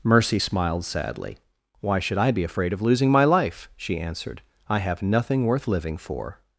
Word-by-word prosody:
Mercy 115 Hz, -2 st, +5 dB
smiled 85 Hz, -3 st, -1 dB
sadly. -, -, -6 dB, 0.4 s
"Why 100 Hz, -2 st, 0 dB
should 95 Hz, +2 st, -2 dB
I 130 Hz, +5 st, +4 dB
be 95 Hz, -7 st, -1 dB
afraid 90 Hz, +2 st, -3 dB
of 100 Hz, -, -4 dB
losing 125 Hz, +4 st, +4 dB
my 140 Hz, +1 st, +7 dB
life?" 165 Hz, -, +2 dB
she 85 Hz, -, -5 dB
answered. 85 Hz, 0 st, -8 dB, 0.3 s
"I 105 Hz, 0 st, +1 dB
have 90 Hz, -2 st, -4 dB
nothing 120 Hz, +5 st, +1 dB
worth 130 Hz, +3 st, 0 dB
living 85 Hz, -6 st, -2 dB
for!" -, -, -9 dB
100 Hz, 180 wpm, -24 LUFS, 90-120 Hz, 0.4 s, my